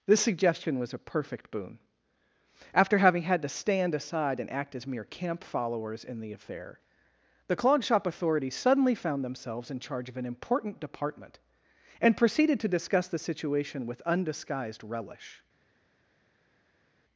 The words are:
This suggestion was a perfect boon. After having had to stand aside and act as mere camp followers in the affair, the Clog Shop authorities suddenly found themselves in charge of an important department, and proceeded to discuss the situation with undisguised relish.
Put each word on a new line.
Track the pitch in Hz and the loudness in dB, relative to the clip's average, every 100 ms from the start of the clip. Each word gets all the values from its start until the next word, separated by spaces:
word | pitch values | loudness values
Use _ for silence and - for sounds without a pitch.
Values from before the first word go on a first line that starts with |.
This | - 208 | 6 6
suggestion | - 170 185 160 170 131 | 6 4 2 2 -2 -2
was | 120 | -4
a | 127 | -8
perfect | - 156 143 120 - | -4 -4 -4 -10 -8
boon. | 110 95 110 _ _ _ _ _ _ _ _ - | -8 -8 -16 _ _ _ _ _ _ _ _ 0
After | - 190 202 | 4 4 8
having | 190 175 | 6 6
had | 165 180 | 0 0
to | 147 | 0
stand | - - 190 180 | -4 0 2 2
aside | 151 - 165 147 127 | 0 -2 -2 0 -2
and | 113 | -2
act | 135 139 | -4 -4
as | 127 139 | -8 -6
mere | 123 | -8
camp | 104 - 175 170 | -8 -6 -6 -6
followers | - 139 120 117 110 110 | -4 -4 -2 -2 -4 -6
in | - 117 | -8 -8
the | 110 | -8
affair, | 101 - 87 98 - _ _ _ _ _ _ - | -10 -10 -10 -10 -16 _ _ _ _ _ _ -4
the | |
Clog | 185 247 285 | 2 4 2
Shop | 208 220 180 | 4 2 0
authorities | - 170 156 135 | -2 0 0 -2
suddenly | - 254 269 254 | 0 4 4 4
found | 233 165 139 | 2 -2 -2
themselves | 127 127 131 113 117 | -4 -6 -6 -8 -6
in | 131 | -10
charge | - 131 123 | -6 -6 -6
of | 120 | -8
an | |
important | 127 123 - 247 214 165 | -8 -8 -2 -2 -2 -8
department, | 151 - 147 - 104 - _ _ _ _ _ - | -12 -6 -6 -6 -20 -20 _ _ _ _ _ 2
and | 233 226 | 2 6
proceeded | 233 - 302 277 | 2 4 2 2
to | 208 | 0
discuss | 170 - 180 180 | -2 2 0 0
the | 160 | -6
situation | - 156 151 143 147 139 | -4 -4 0 0 -2 -6
with | 117 113 | -6 -6
undisguised | 170 175 160 151 - 139 117 110 | -2 0 0 -6 -6 -6 -6 -10
relish. | 107 117 - - - - _ _ _ _ _ _ _ _ _ _ _ _ _ _ _ _ _ | -8 -8 -8 -14 -18 -20 _ _ _ _ _ _ _ _ _ _ _ _ _ _ _ _ _